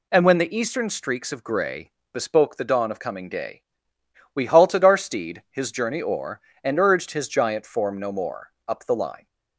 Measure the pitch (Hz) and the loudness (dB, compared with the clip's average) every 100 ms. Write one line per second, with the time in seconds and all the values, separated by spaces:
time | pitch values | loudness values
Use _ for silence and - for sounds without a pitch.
0 | _ 190 180 175 170 214 240 262 220 - | _ 4 6 4 2 -2 -4 -4 -6 -6
1 | - 127 - 131 - 107 73 69 85 _ | -6 -6 -6 -12 -4 -2 -2 -8 -14 _
2 | _ 123 - 160 139 - 123 127 113 107 | _ -10 2 2 2 -2 -2 0 0 -4
3 | 120 98 92 87 58 - _ _ _ _ | -8 -8 -8 -8 -8 -14 _ _ _ _
4 | _ _ _ - 117 165 185 190 190 190 | _ _ _ -6 6 6 8 6 4 4
5 | - 113 82 87 _ - 123 123 117 156 | -2 -6 -6 -12 _ -8 -6 -4 -6 -4
6 | 92 82 71 110 _ _ 139 147 196 180 | -4 -6 -8 -12 _ _ -4 2 4 2
7 | - 156 131 139 117 107 - - 104 101 | 0 -8 -2 0 0 -2 -6 -4 -4 -4
8 | 101 98 85 52 - _ - 110 - 117 | -6 -6 -6 -8 -18 _ -8 -8 -2 -2
9 | 80 - _ _ _ | -2 -8 _ _ _